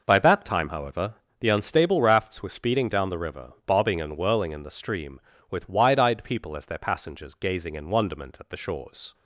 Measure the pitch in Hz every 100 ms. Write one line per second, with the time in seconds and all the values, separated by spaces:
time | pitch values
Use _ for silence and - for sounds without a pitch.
0 | - 98 147 196 - 92 76 80 71 82
1 | 101 - _ _ 113 104 - 156 175 185
2 | 113 110 - - 95 - 120 123 117 101
3 | 95 87 82 69 62 - - 98 107 85
4 | 76 76 92 113 85 76 73 - - 98
5 | 71 67 _ _ _ 90 - 98 123 135
6 | 120 113 - 120 80 76 - 80 - 90
7 | - 69 73 - 98 92 82 76 78 110
8 | 101 71 67 - - - - 76 - -
9 | - _